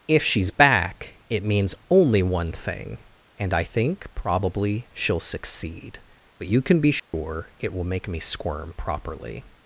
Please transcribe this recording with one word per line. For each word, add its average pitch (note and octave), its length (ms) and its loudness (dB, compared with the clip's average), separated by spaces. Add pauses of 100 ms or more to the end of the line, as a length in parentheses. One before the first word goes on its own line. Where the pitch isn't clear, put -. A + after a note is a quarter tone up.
If D#3 160 4
she's F#2 280 0
back, A#2+ 760 2
it G2+ 160 -2
means G#2 320 0 (140)
only C#3+ 320 6
one F2 300 0
thing, - 460 -8 (380)
and F#2+ 160 -2
I E2+ 120 2
think C3 520 -2
probably G2+ 760 -2
she'll - 280 -2
succeed; - 800 -2 (360)
but F#2 100 -10
you A2 140 4
can E3 200 4
be D3 100 4
sure D#2+ 680 -6
it - 140 -6
will F2+ 140 -4
make F#2 200 -4
me E2+ 120 -6
squirm D#2 580 -4
properly." D2+ 680 -8 (220)